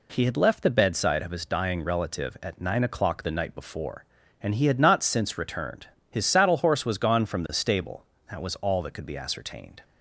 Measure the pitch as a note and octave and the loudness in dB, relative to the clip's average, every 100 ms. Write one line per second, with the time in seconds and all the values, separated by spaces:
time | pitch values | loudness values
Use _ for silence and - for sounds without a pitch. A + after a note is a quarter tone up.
0 | _ - B2 C3 G3 - - A#2+ G2 - | _ 0 2 4 2 4 2 4 4 4
1 | F2+ D2+ E2+ E2+ - F2 F#2 F2 D#2+ F2 | 0 0 -2 -6 -2 -2 0 -2 0 -2
2 | E2+ - C2+ - F2+ - F2+ A2 B2 - | -2 -4 -6 -6 -12 -6 -2 0 0 2
3 | F#2 - E2+ D#2+ E2 - - D#2+ D2 - | 0 0 -4 -2 -4 -8 -12 -8 -8 -10
4 | _ _ _ _ G2+ A2 D3 B2+ D#3 F#3+ | _ _ _ _ -4 2 2 6 6 6
5 | - A#2+ G#2 - D#2+ - C2+ - - _ | 2 -2 -2 -4 -6 -6 -8 -10 -18 _
6 | _ A2+ - F#3 F#3+ E3 E3 D3 A#2+ G2+ | _ -4 2 4 4 4 2 2 0 0
7 | A2 A#2 G#2+ F#2+ E2 - - G2 D#2+ - | 2 2 2 -2 -4 -2 0 0 0 -12
8 | _ _ - E2+ F2 - G2+ F#2+ D2 - | _ _ -14 -8 -8 -4 0 0 -2 -8
9 | C#2+ C#2 B1+ - - A#1 G1+ - _ _ | -8 -8 -6 -8 -10 -14 -16 -20 _ _